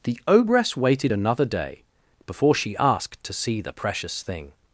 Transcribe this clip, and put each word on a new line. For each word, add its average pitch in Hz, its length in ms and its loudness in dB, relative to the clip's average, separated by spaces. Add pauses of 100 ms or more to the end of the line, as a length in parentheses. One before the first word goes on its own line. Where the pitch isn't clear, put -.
The 120 240 -4
ogress 226 480 4
waited 131 380 2
another 107 320 0
day 80 400 -6 (420)
before - 280 2
she 104 240 -4
asked - 460 0
to 95 100 -10
see 113 260 -4
the - 140 -10
precious - 480 -6
thing. 78 300 -10 (220)